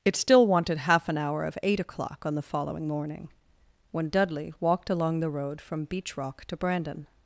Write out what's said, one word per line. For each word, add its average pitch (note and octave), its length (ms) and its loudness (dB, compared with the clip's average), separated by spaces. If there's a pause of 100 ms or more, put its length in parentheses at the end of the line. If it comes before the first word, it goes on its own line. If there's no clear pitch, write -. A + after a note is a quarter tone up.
It F#3+ 120 2
still B3 320 8
wanted E3+ 320 2
half E3 300 2
an D#3 80 -2
hour D3+ 260 -2
of D#3 180 -6
eight G3 180 2
o'clock - 460 -8
on D3+ 80 0
the D3 80 -2
following D3+ 460 -4
morning, D3+ 420 -6 (640)
when D#3+ 180 -2
Dudley E3 500 0
walked F3 300 2
along E3 300 0
the D#3+ 100 0
road C#3+ 320 -6
from D#3 240 -6
Beach - 320 -8
Rock C3+ 280 -8
to - 120 -8
Brandon. D#3+ 480 -2 (200)